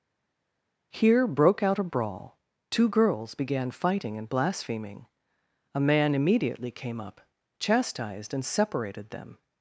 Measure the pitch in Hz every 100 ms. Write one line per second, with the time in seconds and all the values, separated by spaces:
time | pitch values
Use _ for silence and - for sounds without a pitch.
0 | _ _ _ _ _ _ _ _ _ -
1 | 220 240 254 139 151 196 196 196 180 131
2 | 110 95 - _ _ _ _ - 226 214
3 | 220 110 113 - 131 135 127 - 180 196
4 | 110 107 110 131 156 196 - 113 107 101
5 | - _ _ _ _ _ _ 139 139 151
6 | 147 139 147 226 127 - 123 - 127 117
7 | 101 - _ _ _ _ - 233 247 -
8 | 110 98 104 135 127 - 214 143 107 101
9 | 107 98 - - _ _